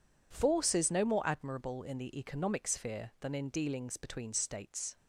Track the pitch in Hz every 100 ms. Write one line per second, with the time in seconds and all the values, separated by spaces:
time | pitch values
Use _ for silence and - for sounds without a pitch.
0 | _ _ _ - 262 330 - 175 160 175
1 | 220 214 - 151 139 131 127 127 - 131
2 | 127 139 - 143 190 208 - - 120 107
3 | 113 _ 135 143 139 156 147 131 123 -
4 | - - 113 110 - 104 104 - - -